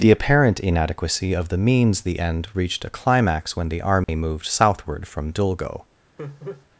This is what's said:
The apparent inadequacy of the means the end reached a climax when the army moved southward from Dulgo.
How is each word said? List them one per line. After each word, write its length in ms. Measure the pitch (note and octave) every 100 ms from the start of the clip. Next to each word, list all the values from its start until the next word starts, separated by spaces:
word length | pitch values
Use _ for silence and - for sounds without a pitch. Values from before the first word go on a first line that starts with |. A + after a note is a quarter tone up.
The 80 | A2
apparent 500 | G#2+ - C#3+ C3 -
inadequacy 760 | G2 E2+ D#2 D#2+ E2+ - F#2+
of 140 | F2+ E2+
the 100 | F2+
means 420 | A2 B2+ A#2 F#2+
the 160 | F2+ E2+
end 300 | E2+ E2 E2+
reached 280 | F#2+ F2+ -
a 60 | -
climax 640 | - - B2+ G#2 D#2 -
when 140 | - E2
the 140 | E2+
army 320 | F#2+ F#2+ F2+
moved 320 | D#2+ D#2+ D#2 -
southward 600 | - G#2+ F#2+ - D2 F#2
from 240 | - D2+
Dulgo. 540 | E2 G2 F#2 - - _ _ _ - C#3+ - C#3+ - _